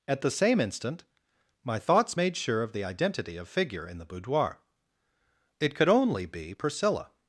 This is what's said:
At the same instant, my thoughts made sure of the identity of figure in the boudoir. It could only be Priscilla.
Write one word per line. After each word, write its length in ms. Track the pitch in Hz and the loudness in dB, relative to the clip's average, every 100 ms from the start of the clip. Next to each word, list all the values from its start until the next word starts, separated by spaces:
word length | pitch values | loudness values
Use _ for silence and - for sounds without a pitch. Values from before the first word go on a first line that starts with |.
| - | -2
At 140 | 139 | 0
the 100 | 139 | 0
same 280 | - 208 240 | 2 4 4
instant, 440 | 110 - 113 165 _ _ _ _ _ _ | 2 -2 -6 -8 _ _ _ _ _ _
my 160 | 127 110 | -4 -4
thoughts 400 | - 190 233 - | 4 4 4 0
made 220 | 180 175 | 0 -2
sure 240 | - 113 | -2 -2
of 100 | 113 | -2
the 120 | 107 | -4
identity 520 | 95 92 190 - 87 85 | -6 -2 -2 -2 -8 -10
of 100 | 87 | -6
figure 400 | - 175 92 82 | -2 -2 -4 -10
in 100 | 87 | -12
the 80 | 82 | -10
boudoir. 540 | 90 101 147 104 - _ _ _ _ _ _ _ _ _ _ | -10 -2 0 0 -4 _ _ _ _ _ _ _ _ _ _
It 160 | 151 - | -2 4
could 140 | 170 | 6
only 360 | 233 262 113 87 | 6 4 0 -4
be 280 | 87 80 | -8 -10
Priscilla. 600 | 101 151 - 208 175 - _ | -6 -6 0 0 -2 -6 _